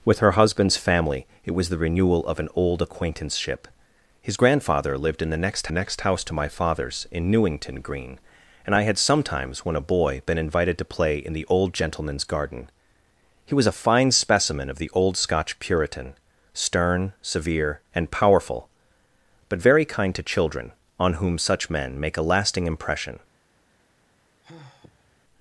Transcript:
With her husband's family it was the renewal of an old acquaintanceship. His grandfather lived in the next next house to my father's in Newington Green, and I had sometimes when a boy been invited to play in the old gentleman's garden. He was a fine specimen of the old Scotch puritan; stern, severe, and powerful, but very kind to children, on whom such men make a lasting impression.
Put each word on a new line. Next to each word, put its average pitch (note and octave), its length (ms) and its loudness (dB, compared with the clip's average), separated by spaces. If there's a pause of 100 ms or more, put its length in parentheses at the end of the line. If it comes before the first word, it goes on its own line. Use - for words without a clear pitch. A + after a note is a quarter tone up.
With A2 160 4
her G#2 120 6
husband's G2+ 460 4
family D#2 500 0 (180)
it F2 100 -4
was F2 140 0
the F2+ 80 -2
renewal E2+ 480 2
of E2 140 -4
an D#2 160 -6
old F2 260 2
acquaintanceship. - 840 -6 (540)
His G#2+ 140 -6
grandfather E2 640 2
lived D2+ 240 -2
in D#2+ 80 -2
the D#2+ 80 -2
next F#2 320 -4
next - 320 -4
house F#2 240 0
to E2 100 -8
my D2+ 140 -2
father's D#2 640 -4
in F2 200 -2
Newington F#2 500 0
Green, C2 380 -10 (460)
and G2+ 100 0
I G#2 80 4
had G#2 140 0
sometimes C#2 680 0
when E2 120 -2
a D2 40 0
boy D2+ 440 0
been E2 140 0
invited E2+ 400 0
to F2+ 60 -4
play D#2 340 0
in D#2+ 160 -8
the D#2 140 -6
old F#2 260 2
gentleman's D2+ 500 -4
garden. C#2+ 460 -6 (760)
He - 100 -4
was B2+ 120 2
a G2 60 4
fine B2 380 4
specimen D2 600 0
of C2+ 80 -10
the - 160 -4
old F#2 240 2
Scotch - 400 -2
puritan; D2 560 -2 (400)
stern, F2+ 680 0
severe, D#2 600 -2 (140)
and F2 160 -2
powerful, F#2+ 580 2 (840)
but F#2+ 80 -4
very C#3 260 6
kind F#2+ 300 -2
to E2+ 80 -8
children, D2 480 -2 (280)
on F2+ 160 2
whom F2 220 0
such - 320 -2
men C#2 320 -4
make D#2 160 -4
a E2 60 -2
lasting F2+ 420 0
impression. - 540 -4 (2250)